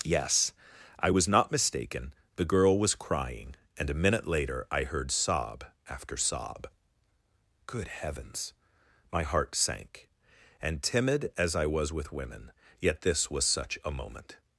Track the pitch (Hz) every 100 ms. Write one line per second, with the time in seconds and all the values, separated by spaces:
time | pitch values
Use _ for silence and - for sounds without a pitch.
0 | 78 82 64 - - - - - - -
1 | 90 92 90 104 - 151 - 67 57 62
2 | 62 - _ - 85 95 95 98 104 -
3 | - 78 62 58 58 67 _ - 73 73
4 | 95 110 - 82 65 64 - 71 69 71
5 | 67 - - 82 55 53 - _ - -
6 | - - - 67 55 - - _ _ _
7 | _ _ _ _ _ _ - 120 85 -
8 | 78 73 60 - - _ _ _ _ _
9 | _ 87 76 78 - - - 53 - -
10 | - _ _ - - _ 78 78 - 123
11 | 131 147 - - 87 82 76 78 76 80
12 | 73 71 64 53 53 _ - _ 90 78
13 | 92 80 - 71 - - 62 - 76 65
14 | 53 - - - _